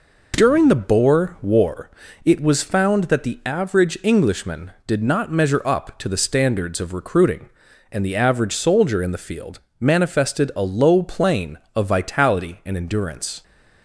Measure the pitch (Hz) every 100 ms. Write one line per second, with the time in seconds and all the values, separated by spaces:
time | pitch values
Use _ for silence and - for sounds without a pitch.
0 | _ _ _ - 226 302 302 147 98 110
1 | 127 156 180 - 98 110 90 - - _
2 | - - 160 165 151 143 - 190 196 208
3 | 180 151 123 - - 156 190 190 175 -
4 | 208 226 127 92 - 78 90 - - 107
5 | 113 180 214 160 151 139 131 123 - -
6 | 95 95 - 135 131 101 85 85 87 90
7 | - 170 170 82 - _ _ _ _ 104
8 | 95 95 123 120 110 - 160 208 185 101
9 | 90 87 - 80 - - _ _ 123 170
10 | 175 - 135 - 139 - 95 98 147 180
11 | 180 - 185 131 82 78 _ 113 98 95
12 | - - 135 95 87 85 - 95 85 104
13 | 92 64 - - _ _ _ _